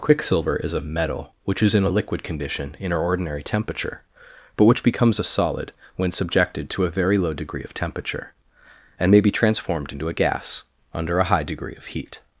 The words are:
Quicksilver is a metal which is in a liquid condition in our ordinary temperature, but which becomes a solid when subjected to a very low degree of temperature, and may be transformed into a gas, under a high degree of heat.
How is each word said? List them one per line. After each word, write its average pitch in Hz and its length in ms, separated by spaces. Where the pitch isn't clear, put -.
Quicksilver 82 560
is - 160
a 78 80
metal 76 520
which 98 160
is 107 140
in 101 80
a 92 60
liquid 87 340
condition 71 560
in 95 120
our 82 120
ordinary 90 400
temperature, - 580
but 107 80
which 123 160
becomes 117 380
a - 40
solid 76 500
when 90 160
subjected - 600
to 95 140
a 87 40
very 95 300
low 85 160
degree 76 280
of - 100
temperature, - 600
and 90 120
may 104 100
be 101 80
transformed 92 640
into 73 180
a 82 40
gas, - 500
under 85 280
a 92 60
high 87 180
degree 76 340
of - 80
heat. - 340